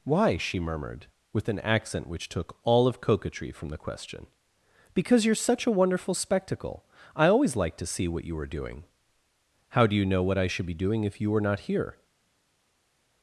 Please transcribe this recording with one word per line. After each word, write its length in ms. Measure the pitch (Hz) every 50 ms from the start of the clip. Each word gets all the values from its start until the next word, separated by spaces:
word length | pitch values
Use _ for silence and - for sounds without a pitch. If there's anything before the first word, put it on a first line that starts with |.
| _
"Why?" 340 | 131 151 185 226 185 101
she 220 | 80 - - - 92
murmured, 480 | 85 82 80 78 69 58 58 - - - _ _ _ _
with 160 | - 110 -
an 120 | - 104 90
accent 480 | - 107 110 107 - - - 87 64
which 220 | 67 85 82 - -
took 280 | - 95 85 - - _ _
all 240 | 117 117 123 123
of 140 | 127 113 -
coquetry 500 | - - 110 95 - 87 - - 78 64
from 180 | - - - 73
the 80 | 76
question. 500 | - - - 50 - - - - 50 - _ _ _ _ _ _ _ _ _ _ _ _ _ _
"Because 320 | 196 - - 247 240 208
you're 100 | 226 220
such 320 | - - - 240 - -
a 100 | 247 220
wonderful 360 | 180 185 185 185 180 - - 180
spectacle: 720 | - - _ 196 190 - - 131 - - 64 - - _ _ _ - - - -
I 120 | 135 156
always 280 | 175 208 254 294 190 127
like 220 | 107 90 82 -
to 80 | - 90
see 220 | - - - 98
what 180 | 85 85 80 -
you 100 | 82 82 78
are 80 | 73
doing." 380 | 71 78 73 65 58 58 71 82 _ _ _ _ _ _ _ _ _ _ _ _ _ _ _ _ _
"How 160 | - 127 117
do 100 | 107 101
you 100 | 104 98
know 180 | 95 95 92 90
what 160 | 95 95 95
I 80 | 92
should 180 | 92 - - 95
be 80 | 85 87
doing 300 | 80 92 95 110 113 107
if 180 | 101 - -
you 80 | 107 104
were 120 | 107 110
not 200 | 104 101 101 98
here?" 380 | - - 196 185 110 - - _ _ _ _ _ _ _ _ _ _ _ _ _ _ _ _ _ _ _ _ _ _ _ _ _